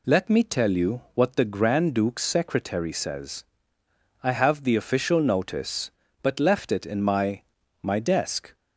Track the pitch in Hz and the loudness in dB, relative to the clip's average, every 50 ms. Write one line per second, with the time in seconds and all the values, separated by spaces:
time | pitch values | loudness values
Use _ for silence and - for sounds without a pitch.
0 | _ 127 139 180 - - 214 233 233 _ - 135 117 101 95 90 87 92 117 127 | _ 2 2 2 4 2 2 2 2 _ 0 0 0 2 2 2 0 0 -2 -4
1 | - _ _ - 123 127 _ - 123 104 101 98 110 113 127 156 175 165 127 113 | -10 _ _ 0 0 2 _ -2 -2 -2 0 0 2 2 4 2 0 0 2 2
2 | 107 117 120 - - - - 170 165 - - 123 - - - 90 85 80 78 - | 0 0 -2 -4 -8 -2 0 -2 -2 0 -4 -4 -4 -2 -4 -4 -4 -4 -6 -6
3 | - 80 71 71 71 71 - - - _ _ _ _ _ _ _ _ _ _ _ | -6 -6 -6 -8 -10 -12 -14 -16 -16 _ _ _ _ _ _ _ _ _ _ _
4 | _ _ _ _ - 131 127 113 127 143 151 147 139 127 117 107 - - 127 131 | _ _ _ _ -4 -4 0 4 2 2 2 2 0 2 2 2 2 0 -2 -2
5 | - - 170 165 151 127 98 92 92 - - 71 67 - - - - - _ _ | 0 2 2 2 4 2 2 0 -2 -4 -6 -8 -6 -6 -8 -8 -10 -10 _ _
6 | _ _ _ _ - 135 135 - 143 175 202 196 - - 107 92 - - 104 101 | _ _ _ _ -4 -4 -2 2 2 2 2 2 0 -4 -4 -4 -4 -4 -4 0
7 | 101 101 101 98 101 101 101 - _ _ _ _ _ _ _ _ - 98 98 107 | 0 2 2 2 0 0 -4 -6 _ _ _ _ _ _ _ _ -4 -2 -2 0
8 | 113 180 185 160 87 - - - _ - _ _ _ _ _ | 0 0 0 0 0 -4 -8 -10 _ -12 _ _ _ _ _